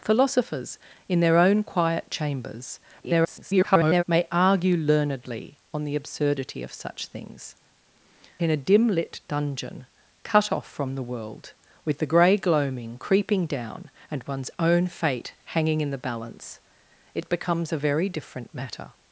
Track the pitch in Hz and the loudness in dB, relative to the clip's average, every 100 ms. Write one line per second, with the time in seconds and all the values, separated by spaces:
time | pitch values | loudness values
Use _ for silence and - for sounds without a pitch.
0 | - 220 269 - 156 139 127 - - - | 2 2 4 2 -2 -8 -8 -14 -20 -20
1 | - 175 165 165 180 208 208 - 165 165 | -2 2 6 6 6 4 0 0 0 -2
2 | - - 151 139 113 120 - - _ - | -6 -6 -4 -4 -6 -12 -14 -16 _ -18
3 | - 165 165 - - 196 - 185 156 175 | -2 2 2 -2 0 0 4 4 6 2
4 | 175 170 - 175 185 196 185 175 151 151 | 4 0 2 2 4 4 2 2 2 2
5 | 147 135 127 117 - - _ 151 147 143 | 2 -4 -6 -10 -10 -18 _ -6 -4 -4
6 | 131 - 147 143 131 127 123 - - - | -6 -2 0 0 -4 -8 -10 -10 -12 -12
7 | - - - - - - _ _ _ _ | -12 -12 -14 -16 -18 -20 _ _ _ _
8 | _ _ - _ 170 151 135 208 233 170 | _ _ -20 _ 0 0 4 4 4 0
9 | - - - 147 147 135 127 - 131 _ | -2 -10 -6 -4 -2 -6 -10 -12 -18 _
10 | _ _ - 208 - 151 - - 135 135 | _ _ 2 2 4 -6 -6 -6 -4 -4
11 | 120 120 110 - - - _ _ - 147 | -6 -8 -8 -12 -18 -20 _ _ -4 -2
12 | 143 170 175 202 185 151 139 127 117 123 | 2 4 6 4 2 2 0 -4 -8 -10
13 | - 196 208 196 170 135 117 - - _ | 0 0 2 -2 0 -4 -6 -10 -16 _
14 | - 143 - 135 131 - 165 175 180 - | -8 -8 -6 -8 -8 -2 2 2 0 -2
15 | 156 127 - - - 165 160 156 147 135 | -2 -2 -8 -18 -4 -2 0 0 -2 -4
16 | 131 117 117 - - - _ _ _ _ | -6 -6 -8 -14 -18 -20 _ _ _ _
17 | _ - - 175 - 170 165 151 147 147 | _ -10 -4 -4 -2 -2 -2 -2 0 0
18 | 190 165 - 131 120 135 131 - - _ | -2 -4 -8 -12 -10 -10 -10 -12 -16 _
19 | _ | _